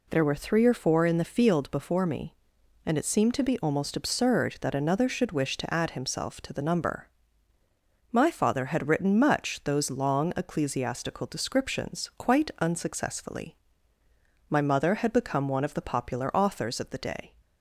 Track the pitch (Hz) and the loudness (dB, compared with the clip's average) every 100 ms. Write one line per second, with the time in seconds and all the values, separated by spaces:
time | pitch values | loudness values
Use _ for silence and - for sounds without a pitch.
0 | _ 160 147 147 - 220 240 233 170 165 | _ 2 2 0 0 4 4 4 2 4
1 | 170 165 165 - 240 160 135 143 - 180 | 4 2 0 4 4 4 0 -6 -2 0
2 | 180 120 160 _ _ _ _ _ - 156 | 0 -2 -8 _ _ _ _ _ -2 -2
3 | - 214 220 247 269 247 156 143 147 147 | 2 2 2 2 0 0 0 0 -2 -6
4 | - - 254 208 113 - 131 139 151 190 | -4 0 2 2 0 -2 -4 0 0 2
5 | 254 - 240 147 131 - - 165 165 - | 0 0 -2 0 -2 -4 -4 -2 -2 -4
6 | 131 - 87 - - 143 147 175 - - | -6 -6 -8 -10 -10 -4 0 0 0 -4
7 | - _ _ _ _ _ _ _ _ _ | -14 _ _ _ _ _ _ _ _ _
8 | _ 226 320 - 120 120 135 151 131 156 | _ 4 4 4 0 2 -2 -2 2 2
9 | 190 202 277 - - - - 143 - 131 | 4 4 4 2 -2 -6 -2 0 -2 -2
10 | 139 139 165 - 180 - 147 143 120 123 | 0 2 0 -4 -4 -2 -2 -2 -4 -4
11 | 135 - 123 - - 262 262 - - - | -8 -8 -10 -6 -2 -2 -2 -6 -8 -10
12 | - _ - 269 302 - 165 170 165 - | -12 _ 2 2 2 -2 -4 -2 -6 -6
13 | - - - - - _ _ _ _ _ | -8 -8 -10 -10 -12 _ _ _ _ _
14 | _ _ _ _ _ 147 143 139 160 208 | _ _ _ _ _ 0 2 2 2 0
15 | 226 170 - 143 139 135 143 - - 120 | 2 0 0 -2 0 -2 -2 -4 -2 -4
16 | - 123 135 - 196 - 110 - 185 170 | -2 -6 0 2 0 0 -6 -6 -8 -6
17 | - - - _ _ _ | -8 -8 -12 _ _ _